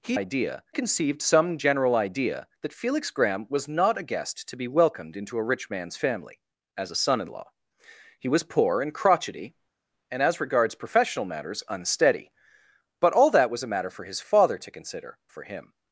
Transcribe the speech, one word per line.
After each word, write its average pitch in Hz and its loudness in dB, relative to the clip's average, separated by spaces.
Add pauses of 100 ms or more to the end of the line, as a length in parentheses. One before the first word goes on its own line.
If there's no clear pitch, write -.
He 240 -2
idea 139 -2 (100)
conceived 147 -2
some 165 2
general 135 2
idea 101 -2 (140)
that - -6
Felix 285 -4
Graham 107 0
was 139 -2
not 180 0
a 196 -10
guest 101 -6
to - -14
be 123 -6
welcomed 131 2
into 104 -6
a 110 -2
rich 120 -4
man's 90 -8
family 110 -4 (380)
as 98 -6
a - -4
son 131 0
in 90 -6
law. 52 -14 (680)
He 131 -6
was 160 2
poor 107 2
and 151 -6
crotchety, 160 0 (560)
and 127 -2
as 165 0
regards 127 0
professional 139 0
matters 82 -8
unsteady. 98 2 (680)
But - 6
all 269 6
that 127 6
was 120 -6
a 113 -4
matter 92 -2
for 92 -12
his 92 -12
father 175 4
to - -16
consider, - -14 (140)
for - -16
him. 82 -14 (180)